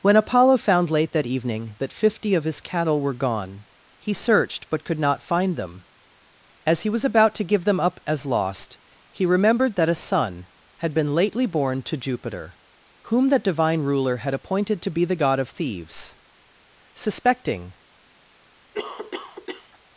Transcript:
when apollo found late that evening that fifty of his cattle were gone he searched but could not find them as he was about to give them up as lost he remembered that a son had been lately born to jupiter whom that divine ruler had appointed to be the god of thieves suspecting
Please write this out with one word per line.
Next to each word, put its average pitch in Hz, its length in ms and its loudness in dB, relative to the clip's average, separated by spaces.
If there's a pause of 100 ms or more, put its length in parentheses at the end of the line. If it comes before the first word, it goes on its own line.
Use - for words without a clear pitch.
when 202 140 4
apollo 247 420 6
found 175 320 2
late 156 220 0
that 147 160 0
evening 113 500 -4
that 135 160 -6
fifty 214 400 0
of 165 100 2
his 156 160 -4
cattle 160 420 -2
were 139 120 -2
gone 107 520 -4 (340)
he 208 140 -4
searched - 580 0
but 156 120 -4
could 156 160 -4
not 151 220 0
find 175 360 0
them 92 280 -10 (800)
as 165 160 2
he 220 80 -2
was 220 160 -2
about 220 300 4
to - 80 -4
give 180 220 0
them 190 140 2
up 165 280 0
as 151 180 -2
lost 101 540 -2 (320)
he 185 160 -2
remembered 214 480 2
that 165 140 2
a 170 60 0
son 98 520 -4 (300)
had 160 160 -4
been 147 200 0
lately 208 320 0
born 135 360 -2
to - 160 -6
jupiter 101 580 -6 (480)
whom 254 240 2
that 262 160 2
divine 160 380 2
ruler 135 360 0
had 131 160 -2
appointed 196 480 -2
to 190 80 -4
be 165 140 0
the 175 160 -2
god 135 220 2
of 127 100 -4
thieves 98 640 -8 (800)
suspecting 113 800 -2 (2250)